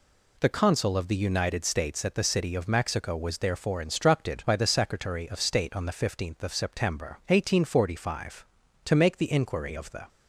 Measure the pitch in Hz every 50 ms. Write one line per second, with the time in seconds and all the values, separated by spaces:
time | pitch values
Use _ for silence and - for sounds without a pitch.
0 | _ _ _ _ _ _ _ - - 135 - - 214 208 165 - - 101 92 95
1 | 87 92 107 95 104 98 92 92 90 90 85 87 80 - - 98 82 73 - -
2 | - 98 - - 104 - - 98 85 87 87 90 85 98 110 120 120 - - -
3 | - - 85 80 82 85 82 - - 95 87 - - 107 95 87 80 78 - -
4 | - 160 160 - _ - - - - - 107 101 113 - - - 110 - - 101
5 | - 98 87 85 85 - 98 - - - - 110 85 - - 101 87 85 - -
6 | 113 101 - - 95 82 78 _ - 87 - - 110 - _ - 123 95 80 73
7 | 80 - - - _ - 180 202 - - 190 180 165 - - 135 104 85 85 -
8 | - - - - - - - - - _ _ _ _ _ _ _ _ - 156 151
9 | 165 185 - - 165 - 147 143 127 - - 85 73 76 78 73 71 - - -
10 | - - _ _ _